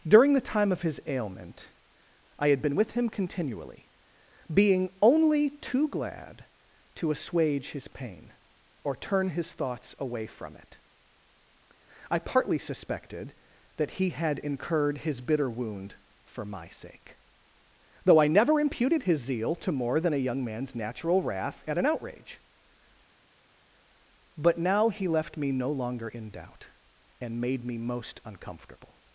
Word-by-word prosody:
During 240 - +10
the 270 - +4
time 210 -3 +1
of 185 0 -1
his 165 -4 -2
ailment 125 -11 -6 0.7
I 145 - +2
had 140 -2 +5
been 145 0 0
with 215 +1 +2
him 240 0 +1
continually, 180 - -6 0.6
being 185 +1 +5
only 295 +5 +6
too 290 0 -1
glad - - -8 0.5
to 160 -3 -1
assuage 150 -2 0
his 145 -1 -8
pain, 125 -11 -13 0.5
or 140 -2 -2
turn 190 +6 0
his 170 0 -3
thoughts 125 -1 -5
away 120 -5 -5
from - - -13
it. - - -20 1.3
I - - +2
partly - - +1
suspected - - -7 0.4
that 150 - -1
he 190 0 0
had 155 -4 -2
incurred 145 +1 -1
his 145 -5 -3
bitter 145 0 +1
wound 105 -5 -7 0.3
for 110 - -10
my 100 -5 -10
sake; - - -14 0.9
though 155 - +9
I 150 - +7
never 215 - +5
imputed 295 0 +1
his 165 -6 +2
zeal 120 +2 -2
to 185 - -2
more 130 0 0
than 170 -1 +1
a 135 -2 0
young 130 +2 -2
man's 120 +3 -6
natural 165 - 0
wrath 95 - -5
at - - -2
an - - +2
outrage. - - -3 1.9
But 170 +3 +3
now 200 +6 +3
he 195 -3 -3
left 160 -1 -1
me 140 -2 -1
no 130 0 -1
longer 125 -4 -4
in 110 -1 -11
doubt, - - -16 0.5
and 120 -1 -6
made 125 0 -2
me 120 -1 -5
most 120 +1 -6
uncomfortable. 105 -4 -15
150 Hz, 145 wpm, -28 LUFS, 125-185 Hz, 1.9 s, During